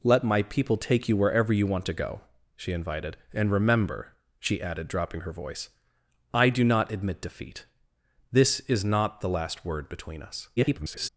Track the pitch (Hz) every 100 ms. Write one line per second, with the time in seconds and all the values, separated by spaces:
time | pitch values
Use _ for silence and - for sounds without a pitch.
0 | 120 123 123 104 101 - - 107 - 123
1 | 123 104 101 117 113 104 101 92 92 85
2 | - - - _ _ - - 87 82 78
3 | 78 - _ - 104 101 110 117 98 55
4 | - _ _ _ - 107 90 80 80 90
5 | 85 85 87 78 73 - - _ _ _
6 | _ _ _ 117 127 123 120 113 - 107
7 | 98 90 - - - - - _ _ _
8 | _ _ _ 123 135 - - 117 104 107
9 | 107 - 92 87 80 - 87 78 71 82
10 | - 80 - - - - 156 - 76 -
11 | -